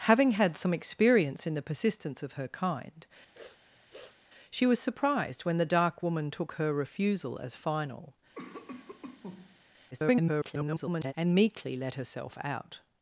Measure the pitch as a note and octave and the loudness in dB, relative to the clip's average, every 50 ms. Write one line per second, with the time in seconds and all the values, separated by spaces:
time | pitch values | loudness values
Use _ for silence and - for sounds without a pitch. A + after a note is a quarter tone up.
0 | - - A3+ A#3 C#4 C4+ G#3+ F#3+ G#3+ F3+ D#3 - - F#3 F3 D#3+ - - - - | 6 6 6 6 6 4 6 4 2 2 2 0 0 0 0 0 -2 -8 2 4
1 | G#3+ A#3 B3+ A3 D#3+ C#3 - - - E3 D#3 D3 - - D3+ - - A3 - - | 6 6 8 6 4 2 -2 -4 -4 -4 -4 -4 -4 -4 -6 0 0 0 0 0
2 | - D#3 C3 - D3+ C3+ - C#3+ C3+ B2 - - F#3 F#3 D#3+ A#2+ - - _ D#3+ | -8 -8 -8 -6 -10 -8 -6 -8 -8 -8 -6 -4 -2 -2 -2 -4 -8 -12 _ -20
3 | - _ - - - _ _ - - - - _ _ _ _ _ _ _ - - | -20 _ -20 -20 -20 _ _ -20 -20 -20 -20 _ _ _ _ _ _ _ -20 -20
4 | - - _ _ _ _ - - - _ - - B3 B3+ A#3+ A3+ - B3+ A3+ - | -20 -20 _ _ _ _ -20 -20 -20 _ -2 2 4 4 4 4 2 -4 -2 0
5 | - C#4+ C#4+ A#3+ D#3+ - C3 - - F3 E3 E3+ E3+ D3+ F3+ E3+ F3 E3+ - - | 0 0 2 0 -2 -4 -6 -4 -2 0 2 2 2 4 4 4 4 4 0 -2
6 | - E3+ E3+ D#3+ D3+ D3 - - E3+ - - - D#3 D#3 D3 C#3+ C#3 - - - | -2 -2 0 0 -2 -4 -4 -6 -6 -6 -2 -2 -2 0 0 -2 -2 -4 -4 -2
7 | G3 G#3 G3+ F3+ - B2 A#2 - - B2+ - - - D#3+ D#3 D#3 D3+ C#3 - - | 0 0 0 0 -4 -6 -6 -6 -8 -10 -10 -6 -4 -4 -2 -2 -4 -6 -8 -12
8 | E3+ C#3+ _ _ _ _ _ - - - - - - - B3+ - - - - _ | -14 -18 _ _ _ _ _ -16 -14 -14 -16 -16 -14 -14 -16 -16 -16 -18 -18 _
9 | - - - - - F#3+ - - - - _ _ _ _ _ _ - _ C3 - | -16 -18 -18 -14 -14 -14 -14 -14 -20 -20 _ _ _ _ _ _ -20 _ -6 -2
10 | D3+ D#3 - - E3 E3 D3+ D3+ D3 - - D3 D3 D3 D#3 D#3+ - E3+ F3 E3 | 2 2 4 4 4 2 2 0 -2 -2 -4 -4 -2 -2 -4 -4 -4 -4 -4 -2
11 | D3+ C3+ C3+ D#3+ E3+ F3 F3 F#3+ A3 A3+ - - - C3 C3 B2+ C3 C3 - C3+ | -4 -4 -4 0 0 4 6 6 4 4 2 -4 -8 -6 -6 -4 -4 -6 -6 -6
12 | B2+ - - - - - - - - C#3+ C3+ - - - - - _ _ _ _ | -8 -8 -8 -8 -10 -10 -10 -8 -8 -6 -6 -8 -10 -14 -20 -20 _ _ _ _